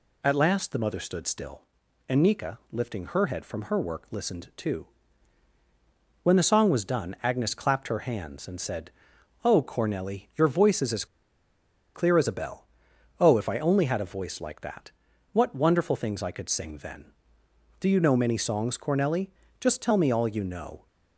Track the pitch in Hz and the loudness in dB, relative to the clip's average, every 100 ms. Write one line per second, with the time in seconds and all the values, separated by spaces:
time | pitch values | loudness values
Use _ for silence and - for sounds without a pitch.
0 | _ _ 143 143 160 196 - 123 110 95 | _ _ 0 4 4 2 -2 -2 -2 -4
1 | - 87 78 - 71 65 _ _ _ _ | -8 -6 -6 -8 -10 -12 _ _ _ _
2 | - 135 180 214 82 - _ - - 104 | -2 2 4 2 -6 -10 _ -6 -4 -6
3 | 87 180 185 87 - 101 92 208 87 80 | -4 -2 0 -2 -6 -8 -4 -4 -2 -8
4 | _ 107 - 87 - - 165 90 - _ | _ -8 -8 -10 -12 -8 -6 -6 -10 _
5 | _ _ _ _ _ _ _ _ _ _ | _ _ _ _ _ _ _ _ _ _
6 | _ _ 170 185 165 214 214 131 95 123 | _ _ 4 4 6 4 4 2 0 -4
7 | 87 - 123 127 110 - 139 135 - 110 | -4 -4 -4 -2 -4 -2 0 0 -2 -6
8 | - 110 80 - - 90 - 85 82 _ | -4 -8 -8 -12 -12 -10 -8 -8 -10 _
9 | _ _ _ _ 240 202 127 - 107 98 | _ _ _ _ 4 4 2 -2 0 -2
10 | 95 98 - - 156 139 208 - 123 110 | -4 -8 -10 0 2 4 4 4 -2 -4
11 | - _ _ _ _ _ _ _ _ - | -8 _ _ _ _ _ _ _ _ -2
12 | 175 175 123 90 73 - _ _ _ _ | 4 4 2 -2 -8 -10 _ _ _ _
13 | _ _ 175 113 104 107 160 202 139 113 | _ _ 6 6 2 -2 2 2 2 0
14 | 95 98 87 - 78 76 80 - - _ | -2 -6 -8 -8 -10 -10 -12 -12 -18 _
15 | _ _ _ 208 240 131 156 170 - 135 | _ _ _ 0 0 2 2 2 0 -2
16 | 113 101 90 - 90 - 80 76 - - | -2 -4 -6 -6 -6 -6 -8 -12 -12 -14
17 | - _ _ _ _ _ _ _ 196 190 | -20 _ _ _ _ _ _ _ 2 4
18 | 165 123 120 113 - 104 113 - - 139 | 4 4 2 0 -2 -2 -2 -4 -4 -2
19 | 143 170 196 _ _ _ 254 - - 214 | 0 -2 -6 _ _ _ -2 0 0 2
20 | 151 117 117 107 95 87 76 - _ _ | 4 2 0 0 -4 -6 -10 -14 _ _
21 | _ | _